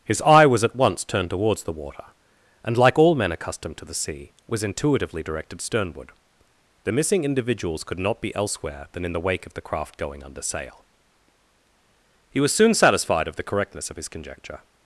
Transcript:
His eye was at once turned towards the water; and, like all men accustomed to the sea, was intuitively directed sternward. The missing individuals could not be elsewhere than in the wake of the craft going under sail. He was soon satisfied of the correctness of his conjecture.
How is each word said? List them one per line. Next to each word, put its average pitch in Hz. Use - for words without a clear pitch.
His -
eye 156
was 120
at 113
once 117
turned 92
towards 98
the -
water; 73
and, 113
like 127
all 165
men 107
accustomed -
to -
the 78
sea, 71
was 107
intuitively 101
directed 78
sternward. 92
The -
missing 160
individuals 117
could 87
not 101
be 110
elsewhere 76
than 87
in 87
the 85
wake 92
of -
the -
craft -
going 71
under 67
sail. -
He 131
was 143
soon 220
satisfied 92
of 80
the -
correctness 98
of 78
his 85
conjecture. 73